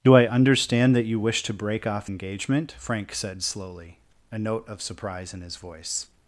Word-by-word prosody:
"Do 130 0 +10
I 120 -2 +9
understand 125 0 +5
that 120 -1 +2
you 110 0 -1
wish 115 +1 +1
to 115 - -4
break 105 +2 -4
off 105 -2 -4
engagement?" 100 - -4
Frank 110 -5 -5
said 95 -4 -6
slowly, 90 -4 -6 0.3
a 110 - -9
note 110 +1 -4
of 105 -5 -12
surprise 90 -3 -8
in 90 - -12
his 85 0 -11
voice. 85 -2 -6
105 Hz, 190 wpm, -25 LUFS, 95-120 Hz, 0.3 s, Do